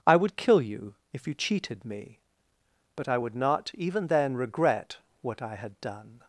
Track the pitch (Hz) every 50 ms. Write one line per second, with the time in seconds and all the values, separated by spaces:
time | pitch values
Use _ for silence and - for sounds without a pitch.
0 | _ - 160 175 196 208 _ - - - 226 180 123 104 104 - 104 101 - _
1 | _ _ - 135 - 156 143 - - - 214 190 - - 113 98 - 113 104 104
2 | - - 117 _ _ _ _ _ _ _ _ _ _ _ _ _ _ _ _ -
3 | 139 143 127 123 117 117 110 123 131 139 147 - - - - - 175 180 180 214
4 | 185 156 165 151 143 135 131 120 127 117 - 156 165 156 117 104 - _ - -
5 | _ _ _ _ - 123 110 - 123 110 110 92 117 107 98 _ - 110 101 104
6 | 107 107 113 123 _